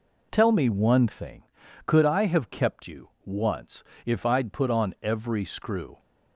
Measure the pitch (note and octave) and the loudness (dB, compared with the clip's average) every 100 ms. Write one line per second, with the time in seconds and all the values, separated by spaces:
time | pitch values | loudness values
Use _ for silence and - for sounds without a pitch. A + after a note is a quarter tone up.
0 | _ _ _ - A3+ G#3+ B2+ G2+ A2 B2+ | _ _ _ 2 4 4 2 2 4 4
1 | A#2 - C#2 A1+ _ _ - - - D#3 | 4 -2 -14 -14 _ _ -20 -14 2 4
2 | D3 F3 G#3 E3 A#2+ - A#2+ _ - C#2+ | 4 2 2 0 -2 -2 -2 _ -16 -16
3 | B1+ _ - G2+ A2 C#2+ B1+ - - - | -18 _ -8 -2 -2 -2 -10 -20 -20 -12
4 | - A#2 A#2+ B2+ A#2 - C3 A2+ G#2 - | -4 -2 0 0 -2 -2 0 0 0 -2
5 | G#2+ A2 A#2 A2 F#2+ - - G2 C#2 - | -4 -4 -2 -4 -4 -8 -8 -6 -8 -16
6 | _ _ _ | _ _ _